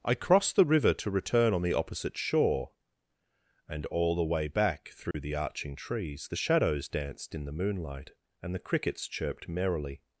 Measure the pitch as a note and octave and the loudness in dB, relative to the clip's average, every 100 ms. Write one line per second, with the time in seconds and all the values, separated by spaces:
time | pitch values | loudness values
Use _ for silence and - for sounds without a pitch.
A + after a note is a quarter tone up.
0 | - B2 - F#3+ - - D#3+ D#3 A2 E2 | -2 -4 4 4 6 4 6 6 4 2
1 | G#2 F#2+ - A#2+ A#2 F#2 F2+ C#2+ - - | 0 -2 2 4 4 4 2 0 -2 -6
2 | - - - D#3+ A2+ C#2 C2 _ _ _ | -6 -6 0 2 2 0 -4 _ _ _
3 | _ _ _ _ _ _ - D2+ D2 E2+ | _ _ _ _ _ _ -10 -8 -2 0
4 | E2+ E2+ D#2+ E2 D2+ G#2+ G#2 D#2 - - | 2 2 0 0 0 2 2 0 -12 -10
5 | F#2 D#2+ C#2+ D2 D2 - C#2 C#2 - A#2+ | -6 -4 -4 -2 -4 -4 -8 -10 -6 -4
6 | E2 C#2+ - E2+ - D#3+ F#2 D2 - D2+ | -4 -8 -8 -6 0 2 2 0 -2 -4
7 | C#2+ - - D#2+ C#2+ D#2 G2 G2 D#2 C#2 | -4 -8 -10 -8 -6 -2 -2 -2 -6 -8
8 | C2+ _ _ _ F2+ F#2 - - - - | -12 _ _ _ -6 -6 -2 -2 -2 -4
9 | - - D2+ - - E2+ F#2+ E2 C#2+ C#2 | -10 -4 -4 -4 -6 -2 0 0 -4 -8
10 | _ _ | _ _